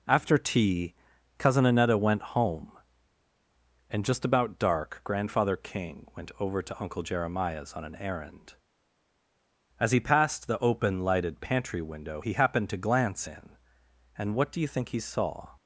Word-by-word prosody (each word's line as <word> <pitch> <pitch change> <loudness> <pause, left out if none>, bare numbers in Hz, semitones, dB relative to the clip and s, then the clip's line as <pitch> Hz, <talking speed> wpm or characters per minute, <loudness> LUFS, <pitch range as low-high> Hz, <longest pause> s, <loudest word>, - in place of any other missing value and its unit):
After - - +5
tea 90 -7 +1 0.4
Cousin 135 -1 +5
Annetta 120 -2 +6
went 105 0 +1
home, 110 -10 -1 1.2
and 105 -1 -3
just 125 -1 0
about 125 -2 +2
dark - - 0
Grandfather 100 -1 0
King 90 -6 -10
went - - -12
over 95 -1 -2
to - - -10
Uncle - - -6
Jeremiah's 85 -4 -4
on 80 - -9
an 75 +1 -11
errand. 90 -7 -9 1.3
As - - +2
he 125 - +6
passed 150 +5 +3
the - - 0
open, 115 -6 +1
lighted 90 -3 0
pantry 130 -9 -2
window 75 -1 -9
he - - -4
happened 100 - +3
to 100 - -4
glance 110 0 +1
in, - - -16 0.6
and 105 0 -3
what 140 +4 +1
do 170 - -6
you 155 - 0
think 130 -3 -4
he 115 - -3
saw? 110 - -5
105 Hz, 155 wpm, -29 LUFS, 90-120 Hz, 1.3 s, Annetta